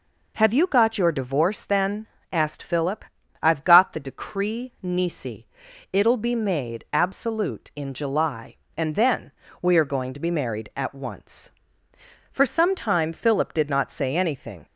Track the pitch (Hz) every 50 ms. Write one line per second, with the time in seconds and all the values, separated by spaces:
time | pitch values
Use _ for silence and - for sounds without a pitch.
0 | _ _ _ _ _ _ _ - 220 214 208 262 349 - - 254 226 220 - -
1 | 180 170 156 143 127 123 135 143 160 190 214 - - - 202 196 190 196 208 214
2 | 220 _ _ _ _ _ - 165 156 151 - - - - 175 170 165 175 214 _
3 | - - _ _ _ _ _ _ - 160 165 139 - - 170 180 185 - - 156
4 | 139 135 - - - - - 196 202 208 220 233 247 247 _ _ - 180 180 180
5 | 185 175 - - - 131 110 104 - _ _ _ - - - - - _ - 190
6 | 202 226 254 226 208 240 240 233 220 202 180 147 123 117 117 113 - _ - 151
7 | 170 185 190 - - 233 226 220 202 147 110 - _ - _ 147 143 139 131 -
8 | 151 139 139 151 160 151 123 113 117 131 - _ _ _ _ - 160 156 151 185
9 | 226 262 196 104 90 143 _ _ _ - - _ - 180 180 165 151 139 143 131
10 | 127 127 127 135 151 170 175 160 131 117 110 110 107 - _ 117 135 - - 139
11 | 135 120 101 69 _ - - - - - _ _ _ _ _ _ _ _ _ _
12 | - - - _ _ _ _ - 277 - - - 339 370 190 - - 220 190 170
13 | 160 160 160 - - 233 220 180 135 - - 165 147 139 147 139 135 - - -
14 | 143 131 139 170 185 170 143 - - 117 98 82 - _ _